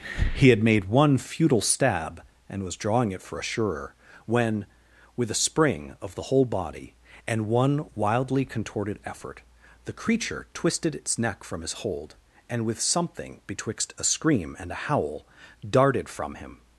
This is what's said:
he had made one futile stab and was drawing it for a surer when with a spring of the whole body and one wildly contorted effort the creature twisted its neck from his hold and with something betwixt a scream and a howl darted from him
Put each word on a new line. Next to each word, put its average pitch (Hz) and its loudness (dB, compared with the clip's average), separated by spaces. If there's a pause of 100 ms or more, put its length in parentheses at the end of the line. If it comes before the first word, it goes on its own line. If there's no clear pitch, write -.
(340)
he 135 8
had 110 6
made 110 4
one 135 6
futile 139 2
stab 85 0 (260)
and 98 -6
was 87 -6
drawing 110 0
it 92 -8
for - -10
a - -8
surer 85 -4 (300)
when 110 0 (500)
with 120 -2
a 110 -4
spring 80 0
of 98 -10
the 90 -8
whole 135 4
body 78 -6 (320)
and 110 0
one 135 2
wildly 127 0
contorted 104 -6
effort - -12 (440)
the - -8
creature 220 -2
twisted 165 -2
its - -4
neck 113 -2
from 82 -8
his 82 -8
hold 76 -6 (340)
and 117 -2
with 110 -2
something 73 -2
betwixt - -6
a - -8
scream 90 0
and 87 -10
a 87 -8
howl 78 -2 (400)
darted 127 4
from 73 -8
him 67 -16 (160)